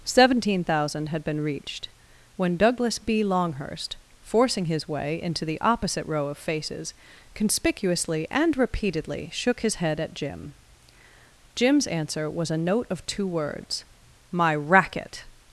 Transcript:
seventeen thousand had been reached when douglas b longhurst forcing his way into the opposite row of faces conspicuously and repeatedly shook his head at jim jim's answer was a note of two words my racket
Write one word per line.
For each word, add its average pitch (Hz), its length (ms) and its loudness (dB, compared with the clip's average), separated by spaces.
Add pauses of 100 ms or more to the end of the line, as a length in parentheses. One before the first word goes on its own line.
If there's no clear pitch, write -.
seventeen 240 600 4
thousand 151 460 -2
had 156 140 -4
been 151 180 -2
reached - 480 -6 (460)
when 175 220 2
douglas 233 420 4
b 220 240 0
longhurst 175 760 -2 (260)
forcing 220 420 2
his 156 220 -2
way 147 340 -4
into 165 240 -4
the 156 160 -4
opposite 214 440 0
row 151 220 -2
of 147 100 -8
faces 156 560 -6 (400)
conspicuously 175 1000 0
and 294 260 2
repeatedly 165 760 -2
shook - 300 -2
his 220 160 0
head 156 240 -2
at 160 140 -6
jim 139 400 -8 (1040)
jim's 269 320 4
answer 156 420 -2
was 165 220 -2
a 160 60 0
note 180 320 0
of - 180 -6
two 202 200 -4
words - 580 -6 (460)
my 170 240 4
racket 156 680 2 (280)